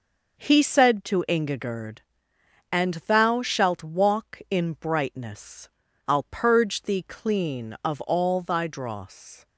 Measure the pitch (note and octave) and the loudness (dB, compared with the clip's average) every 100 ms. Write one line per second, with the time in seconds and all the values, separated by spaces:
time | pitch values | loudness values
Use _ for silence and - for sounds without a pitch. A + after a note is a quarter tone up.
0 | _ _ _ _ - D4 C#4+ - B3+ G#3+ | _ _ _ _ 4 4 4 6 6 4
1 | - F#3+ - E3 D3 C3+ B2+ A#2 A2 A2 | 0 -2 0 -2 -2 -4 -6 -6 -10 -14
2 | _ _ _ _ _ _ _ F3+ F#3 E3 | _ _ _ _ _ _ _ -2 -2 -4
3 | - G#3+ A3+ A#3+ B3 - F#3+ F3 D#3 E3 | 0 4 4 2 -2 0 2 0 -6 0
4 | G3+ G#3 - - - F#3 E3+ D3 D#3+ D#3+ | 2 2 -6 -20 -4 -2 -2 -4 -2 -2
5 | C3+ C3 A#2 G2+ - - - _ _ _ | -2 -6 -12 -12 -18 -20 -20 _ _ _
6 | - C#3+ - - A#3+ A#3 G#3+ - - F#3+ | -2 -2 -2 -2 4 4 2 -4 -4 -4
7 | - - A3 G#3 E3 C3 A2 G#2+ D#3+ C#3+ | -6 -8 -2 -2 -2 -4 -8 -6 -6 -4
8 | - E3+ F3+ F#3 F3 E3+ E3+ D3 B2 G#2 | -2 0 0 -2 -2 -2 -2 -6 -6 -6
9 | F2+ - - - _ | -10 -18 -20 -20 _